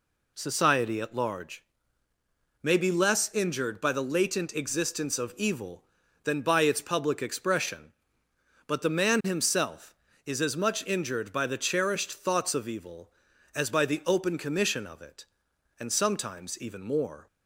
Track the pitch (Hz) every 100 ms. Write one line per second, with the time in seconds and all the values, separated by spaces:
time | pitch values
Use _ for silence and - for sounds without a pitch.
0 | _ _ _ - 143 - 160 135 113 110
1 | 110 120 117 95 82 - _ _ _ _
2 | _ _ _ _ _ _ 147 180 185 175
3 | 196 214 - 220 185 135 123 107 147 135
4 | 131 165 190 190 170 160 135 139 165 -
5 | 151 - 120 - 214 147 95 87 _ _
6 | _ _ - 147 131 165 151 139 - 170
7 | 147 139 123 - 185 180 - 80 76 _
8 | _ _ _ _ _ _ - 147 165 165
9 | 202 226 190 175 - 185 127 80 - _
10 | _ _ - 135 151 139 208 214 - 190
11 | 131 123 104 139 131 131 - 180 190 196
12 | - - - 180 165 143 113 110 87 85
13 | 85 _ _ _ _ 143 147 - 147 151
14 | - 185 180 165 147 160 202 131 98 82
15 | 73 - - _ _ _ _ _ 120 -
16 | 208 202 110 90 90 - 120 95 98 147
17 | 113 76 - _